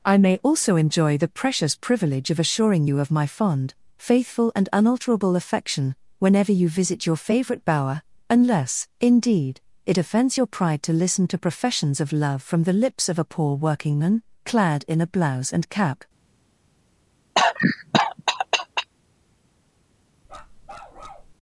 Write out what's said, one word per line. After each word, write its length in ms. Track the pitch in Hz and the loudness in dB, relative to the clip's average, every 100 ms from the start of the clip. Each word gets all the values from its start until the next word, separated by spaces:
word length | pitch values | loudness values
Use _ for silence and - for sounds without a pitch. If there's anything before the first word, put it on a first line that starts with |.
I 140 | - 202 | 4 6
may 220 | 190 185 | 6 4
also 360 | 277 320 - 170 | 0 0 2 2
enjoy 420 | 156 170 151 147 | 2 2 2 2
the 80 | 165 | -2
precious 480 | - 269 - 156 | -2 -4 -2 -4
privilege 560 | - - 247 156 135 131 | -4 -2 0 0 -2 -4
of 80 | 160 | -2
assuring 480 | 156 - 220 180 | -2 0 2 2
you 160 | 143 139 | 2 0
of 100 | 143 | 0
my 160 | 156 147 | 0 -2
fond, 480 | - 208 139 131 - - _ | -2 -2 -2 -4 -10 -20 _
faithful, 560 | - 247 240 - 233 | 0 0 0 -2 -2
and 140 | - 190 | 0 0
unalterable 640 | 202 220 247 - 220 190 | 2 2 2 -2 0 2
affection, 580 | 180 - - - - 135 131 - - | 0 -2 -6 -4 -4 -4 -6 -16 -2
whenever 340 | 190 196 208 | 2 4 4
you 160 | 190 175 | 2 2
visit 360 | 170 175 180 | 0 -2 -2
your 120 | 170 156 | -2 -2
favorite 480 | - 233 254 247 | 0 -2 0 -4
bower, 400 | - 156 135 151 _ - _ | 0 0 0 -4 _ -20 _
unless, 560 | 240 247 190 131 - - _ | 4 4 2 0 -6 -10 _
indeed, 600 | 240 240 240 202 135 131 - - - | 4 4 4 0 0 -6 -18 -10 -2
it 120 | 185 | -2
offends 400 | 165 214 254 269 | 0 0 0 0
your 120 | 247 | -4
pride 340 | - 170 147 | 0 -2 0
to 100 | - | 0
listen 360 | 165 180 - 175 | 0 0 0 -2
to 100 | 180 | 0
professions 640 | 180 - 247 - 151 139 | -4 -2 -4 -2 -2 -2
of 100 | 147 | -2
love 300 | 151 147 135 | 0 0 -4
from 220 | - 170 | -2 0
the 100 | 165 | 2
lips 340 | 190 254 - - | 0 0 -2 -4
of 100 | 165 | -2
a 60 | |
poor 320 | 156 - 147 143 | -4 -2 -2 0
workingman, 680 | 156 147 151 147 165 226 - - | -2 -2 -2 0 2 0 -4 -16
clad 400 | - 240 180 147 - | -2 0 2 0 -2
in 140 | 160 | -2
a 60 | 165 | 0
blouse 480 | 190 156 131 131 | 0 0 -2 -2
and 160 | 175 - | -4 -4
cap." 340 | 202 175 131 - _ _ _ _ _ _ _ _ _ _ _ _ - - - - - - - - - - - - - - - - _ _ _ _ _ _ _ _ _ _ _ _ _ _ - - - - - - - 1077 - - - _ | -2 -2 -4 -14 _ _ _ _ _ _ _ _ _ _ _ _ 0 0 2 -2 -2 0 0 0 -4 -8 -6 -6 -6 -6 -10 -12 _ _ _ _ _ _ _ _ _ _ _ _ _ _ -20 -20 -20 -20 -20 -20 -20 -20 -20 -20 -20 _